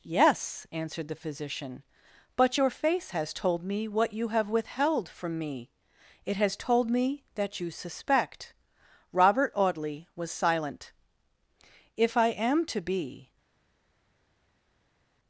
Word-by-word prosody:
"Yes," - - +3
answered 160 -1 -6
the 155 0 -7
physician, 145 -4 -7 0.5
"but 255 +1 +5
your 270 -2 +4
face 320 +7 -1
has 155 -3 -3
told 175 -2 -1
me 205 +3 -3
what 220 +1 +1
you 230 +1 -3
have 220 -2 +1
withheld 235 - 0
from 170 -2 -6
me; 140 -7 -7 0.5
it 200 - -2
has 200 -1 +2
told 240 +2 +2
me 255 +4 0
that 205 -1 -3
you 175 -1 -4
suspect." 175 - -1 0.6
Robert 200 +10 +6
Audley 160 -5 0
was 170 -1 -6
silent. 160 -6 -1 1.0
"If 230 +1 +3
I 230 -1 +6
am 235 +8 +2
to 215 - -2
be 170 -8 -5
200 Hz, 125 wpm, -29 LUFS, 160-230 Hz, 1.0 s, Robert